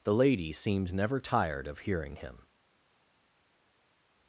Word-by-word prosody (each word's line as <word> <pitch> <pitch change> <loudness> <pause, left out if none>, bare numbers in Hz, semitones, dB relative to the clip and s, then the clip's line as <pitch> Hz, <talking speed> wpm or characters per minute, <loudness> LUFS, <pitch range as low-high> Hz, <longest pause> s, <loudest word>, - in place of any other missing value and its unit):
The 105 -1 +3
lady 115 - +4
seemed 95 +3 0
never 105 +8 0
tired 80 - 0
of 75 - -10
hearing - - -4
him. - - -15
95 Hz, 110 wpm, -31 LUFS, 80-115 Hz, -, lady